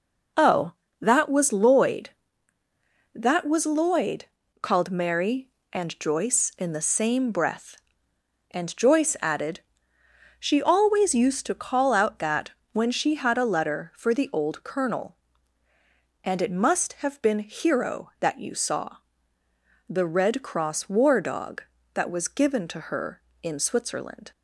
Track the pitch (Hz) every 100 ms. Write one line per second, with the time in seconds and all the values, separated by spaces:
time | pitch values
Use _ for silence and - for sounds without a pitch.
0 | _ _ _ - 294 - 170 _ _ _
1 | 175 294 285 277 277 202 226 269 170 -
2 | - _ _ _ _ _ _ _ _ _
3 | _ 220 226 320 294 320 302 302 349 339
4 | 143 147 - _ _ _ - 190 180 180
5 | 175 170 190 262 262 _ _ 185 185 -
6 | 165 151 226 - - - 175 156 - -
7 | 220 247 254 190 156 - - - _ _
8 | _ _ _ _ _ 180 170 - 233 320
9 | 294 - 160 151 147 - _ _ _ _
10 | _ _ - _ - 285 - 359 415 415
11 | 403 240 254 269 - 196 - 254 269 208
12 | - - 156 151 - _ _ 214 233 247
13 | 302 302 262 233 247 170 156 151 165 -
14 | 233 233 269 156 151 - - - 262 160
15 | - _ _ _ _ _ _ _ _ _
16 | _ _ - 185 180 180 240 349 - -
17 | 285 277 220 214 214 - 330 277 - -
18 | - _ 165 - 196 - - 151 - -
19 | _ _ _ _ _ _ _ _ - 170
20 | 175 170 190 254 - 175 156 156 - 196
21 | 285 247 143 - - - - _ _ -
22 | 175 175 170 - 277 269 170 165 - 147
23 | 78 - _ _ 170 147 - 240 - 165
24 | - - - _